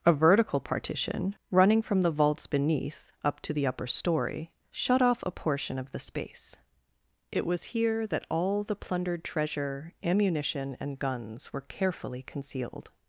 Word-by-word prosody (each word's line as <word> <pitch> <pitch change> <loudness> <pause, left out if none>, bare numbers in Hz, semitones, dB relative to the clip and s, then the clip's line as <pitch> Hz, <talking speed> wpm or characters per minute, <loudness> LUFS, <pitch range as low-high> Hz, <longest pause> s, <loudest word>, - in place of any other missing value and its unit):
A 170 - +8
vertical 165 +9 +6
partition, 195 +2 -2 0.2
running 200 +4 +7
from 200 -4 +2
the 175 - +4
vaults 150 -1 +2
beneath 145 0 -1
up 145 - 0
to - - -3
the 145 -2 +1
upper 125 -1 -3
story, 160 +3 +2 0.2
shut 255 +1 +3
off 245 -2 +4
a 185 - -2
portion 140 -6 -2
of 130 +1 -7
the - - -6
space. - - -5 0.7
It - - 0
was 175 0 -1
here 225 -1 0
that - - -2
all 195 +5 +1
the 210 0 -3
plundered 180 -3 -3
treasure, 150 0 -3
ammunition 155 -8 +1
and 140 -1 -5
guns 125 -3 -4
were 140 - -4
carefully 140 -4 -3
concealed. 135 -2 -7
160 Hz, 155 wpm, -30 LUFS, 140-190 Hz, 0.7 s, A